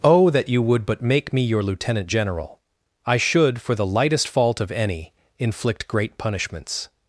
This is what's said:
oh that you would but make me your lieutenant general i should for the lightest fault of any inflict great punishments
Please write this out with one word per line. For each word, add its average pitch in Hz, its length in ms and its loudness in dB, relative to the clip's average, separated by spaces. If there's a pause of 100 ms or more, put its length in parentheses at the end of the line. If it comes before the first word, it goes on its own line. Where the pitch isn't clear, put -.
oh 175 260 6
that 139 200 0
you 123 120 2
would 117 240 2
but 107 160 -4
make 131 300 0
me 131 100 0
your 110 220 0
lieutenant 98 440 -2
general 95 540 -4 (460)
i 123 120 2
should 135 420 2
for - 140 -2
the 107 120 0
lightest 135 420 0
fault 120 320 0
of 95 100 -2
any 90 420 -4 (260)
inflict 117 500 -4
great - 300 -2
punishments - 720 -8 (180)